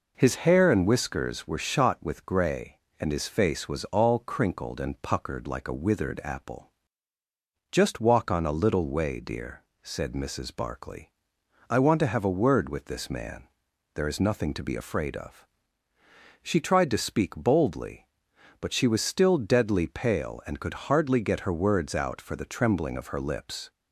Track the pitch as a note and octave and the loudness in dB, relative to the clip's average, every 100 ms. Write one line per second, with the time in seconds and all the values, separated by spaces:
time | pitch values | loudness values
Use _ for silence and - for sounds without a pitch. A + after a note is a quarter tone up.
0 | _ - C3 - E3 F#3 F#3 G#2 F2+ B2 | _ 4 4 4 4 6 8 6 4 2
1 | - E2 B1 A#1+ - D#2+ - - B2 - | 0 -2 -4 -6 -6 -6 -2 2 2 2
2 | - C#2+ - F#2 E2+ C2 A#1+ _ _ _ | -6 -8 -2 0 0 -2 -8 _ _ _
3 | D2+ D2 - - F2+ C2+ - C#2 - G2+ | -4 -2 -4 0 0 0 -6 -8 -4 0
4 | A#2 A#2+ - - G2+ - A#1+ B1 C#2 C#2 | 2 0 -4 -2 -2 -2 -8 -6 -6 -6
5 | - F#2 - C2 A#1 C2 - B1+ F2+ G#2 | -4 -4 -2 -8 -6 -8 -6 -4 -2 0
6 | C#2+ A#1 D2 C2+ - A#1 - _ _ _ | -2 -6 -8 -10 -10 -14 -16 _ _ _
7 | _ _ _ _ _ _ _ - G3+ - | _ _ _ _ _ _ _ 2 2 4
8 | A2 A#2+ - F2 D#2+ D2+ A2 G2 D2 D2 | 4 4 4 0 0 2 2 2 0 -2
9 | D2+ A#1+ - A1+ A#1+ - _ _ - - | -2 -4 -8 -8 -10 -14 _ _ -12 -6
10 | C2+ C#2 C2+ - B1 - A#1+ A#1+ - G1+ | -4 -4 -6 -8 -10 -8 -8 -8 -14 -16
11 | - _ _ _ _ _ _ A#2+ C#3 D#3+ | -18 _ _ _ _ _ _ 4 4 4
12 | C#3+ A2+ G2 F#2 B2 B2+ D#2 C#2+ - B1 | 2 2 0 2 4 4 2 -6 -6 -10
13 | - B1+ A1+ - - _ _ _ _ - | -6 -6 -6 -12 -20 _ _ _ _ -4
14 | D2+ - F#2+ G#2+ D#2 - C#2 A#1 - G2+ | -4 2 0 0 -4 -4 -6 -6 -6 -4
15 | D2 - - - _ _ _ _ _ _ | -4 -8 -14 -20 _ _ _ _ _ _
16 | _ - - _ - E3+ - F#3 E3+ G#2 | _ -20 -20 _ -2 -2 4 2 4 0
17 | - - F2+ D#2 F#2+ D3+ B2+ C2 G#1+ - | 0 0 -2 0 2 4 2 -2 -10 -12
18 | _ _ _ _ - _ E2+ - B2+ A2 | _ _ _ _ -20 _ -6 0 2 2
19 | - - F#3 F3 G#2 B2 G#2+ G2 E2+ - | -2 2 4 4 4 2 4 0 0 -2
20 | A#2+ F2+ A#1+ A#1 - D2+ E2+ - - D3 | 0 0 -2 -10 -10 -6 -6 -8 0 0
21 | C#3+ B2+ G2+ F2+ - E2 G2 G2 D2 D#2 | 2 0 2 -2 -2 0 2 2 0 -2
22 | C2+ - - C#2 C#2+ - A#2 F2+ D2 B1+ | -4 -6 -10 -10 -8 0 2 2 -2 -6
23 | - C#2+ C#2 B1 - - - _ _ | -6 -6 -4 -6 -8 -14 -14 _ _